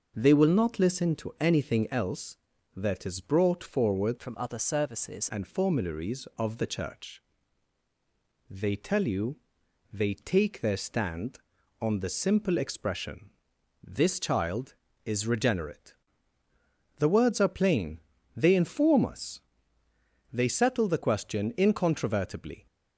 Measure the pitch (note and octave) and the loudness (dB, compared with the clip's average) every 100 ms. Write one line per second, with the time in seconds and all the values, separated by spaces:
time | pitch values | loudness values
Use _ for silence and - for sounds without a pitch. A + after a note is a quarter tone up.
0 | _ - B2+ D3 D3+ F#3 A#3 - F#3 F3+ | _ 2 6 6 6 4 2 2 0 2
1 | F3 D#3 G#2+ - D#3+ D#3+ - A2+ G#2+ C3 | -2 -2 -6 -2 2 2 2 0 0 -2
2 | F#2 B2+ - - _ _ _ - G2+ F#2 | -4 -6 -12 -18 _ _ _ -6 -4 -4
3 | G2 F2+ - D#3 F3+ F3 - C#3 A2+ F#2+ | -6 -10 0 2 2 0 -4 0 2 2
4 | G#2 A#2+ - A2 A#2+ A#2 - D3+ D3 A2+ | -2 -4 -10 -8 -8 -6 -4 -2 -2 -6
5 | - F#2+ - A2 F#2 - F#3+ D3 F2+ D#2 | -10 -8 -6 -6 -6 -2 0 0 0 -4
6 | F2 C3+ - - A2 A2+ G#2+ - E2 - | -4 -6 -10 -4 -4 -4 -6 -4 -8 -10
7 | - - _ _ _ _ _ _ _ _ | -18 -20 _ _ _ _ _ _ _ _
8 | _ _ _ _ _ G2 G#2 G2+ - G#3 | _ _ _ _ _ -4 -2 -2 -2 -2
9 | E3 F#2+ A2 D3+ _ _ _ _ _ G2+ | 0 -2 -4 -6 _ _ _ _ _ -4
10 | G#2 G2 - F#3+ G#3 - A2 G2 - A#2 | -4 -4 0 2 2 -2 -2 -2 -4 -4
11 | F#2+ E2 A2+ - _ _ _ _ A2+ G#2 | -4 -4 -8 -10 _ _ _ _ -2 -2
12 | F#2 - F#3 G#3 G#3 E3+ - - G#2 - | -4 -4 0 0 2 -2 -2 -4 -6 -4
13 | - - - _ _ _ _ _ - F2+ | -8 -12 -18 _ _ _ _ _ -12 0
14 | F3+ - - A#2+ E2+ G#2 C3+ _ _ _ | 0 0 -2 0 0 -4 -8 _ _ _
15 | - G#2+ A2 A#2 C3 F#2+ D2+ - - _ | -6 -4 0 2 2 0 -4 -12 -20 _
16 | _ _ _ _ _ _ _ _ _ _ | _ _ _ _ _ _ _ _ _ _
17 | D3+ G#3 B3 - F#3+ - F#3+ C3+ D#2+ D#2+ | 2 4 4 2 0 2 2 2 -2 -10
18 | _ _ _ - D#3 F#3 E3+ - D4+ C#4 | _ _ _ 2 4 4 2 2 4 4
19 | F2 - - - _ _ _ _ _ _ | 2 -4 -14 -14 _ _ _ _ _ _
20 | _ _ _ A#2+ B2 - B3 B3+ G#3+ E3 | _ _ _ 0 0 2 0 2 0 0
21 | - G#2 - G#2 G#2+ - G3+ G#3 F3 D3+ | 0 0 -2 -2 -2 2 2 4 0 0
22 | A#2 G2+ F#2 - D#2 C#2+ _ _ _ | 0 -2 -4 -8 -12 -14 _ _ _